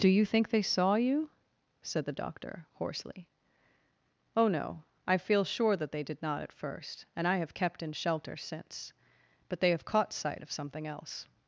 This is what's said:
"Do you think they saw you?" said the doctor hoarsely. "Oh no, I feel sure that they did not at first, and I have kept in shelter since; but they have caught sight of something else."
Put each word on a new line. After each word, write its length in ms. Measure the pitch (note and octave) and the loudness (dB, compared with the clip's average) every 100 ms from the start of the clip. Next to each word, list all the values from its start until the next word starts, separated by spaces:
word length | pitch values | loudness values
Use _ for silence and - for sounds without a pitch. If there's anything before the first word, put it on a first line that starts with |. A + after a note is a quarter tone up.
"Do 60 | F#3+ | 8
you 180 | F#3+ | 6
think 280 | G#3+ A3 A3 | 6 2 4
they 120 | A3 | 2
saw 320 | G3 - F#3 | 2 2 4
you?" 340 | G#3+ B3 C#4+ D#4 _ _ _ _ _ | 4 4 2 -2 _ _ _ _ _
said 220 | - D#3+ | -6 -4
the 80 | D3+ | -4
doctor 540 | - - - - - D#3+ | -4 -6 -8 -12 -12 -16
hoarsely. 520 | _ E3+ D3+ - - F3 _ _ _ _ _ _ _ _ _ _ - | _ -6 -6 -10 -16 -18 _ _ _ _ _ _ _ _ _ _ 2
"Oh 100 | A3+ | 4
no, 380 | D#3+ - E3 - _ - | 2 -2 -10 -16 _ 0
I 80 | F#3 | 0
feel 260 | - G#3 | 4 2
sure 320 | G3 - A3+ | 2 2 2
that 160 | F#3+ D3+ | 2 -2
they 140 | D3+ | -4
did 180 | D3 D3+ | -6 -4
not 180 | D#3+ D3 | -4 -4
at 120 | D3+ | -6
first, 520 | - C#3+ D#3+ D3 - - - | -8 -8 -8 -12 -16 -12 -2
and 100 | F3 | 0
I 120 | F#3+ | 0
have 140 | D#3+ | -2
kept 300 | - F3+ - | -2 -2 -2
in 80 | D#3+ | -8
shelter 460 | D#3 F3 D#3+ - D#3 | -4 -2 -2 -4 -10
since; 560 | - D#3+ - - - _ _ _ _ _ _ | -10 -12 -12 -14 -14 _ _ _ _ _ _
but 100 | F3 | 2
they 120 | F3+ | 2
have 140 | E3 | 2
caught 280 | - G#3+ G3+ | 2 2 2
sight 280 | - D3 - | -2 -4 -6
of 120 | - | -8
something 340 | - C#3+ D#3 D#3 | -8 -8 -8 -8
else." 400 | D3 D3+ - - _ | -10 -12 -14 -16 _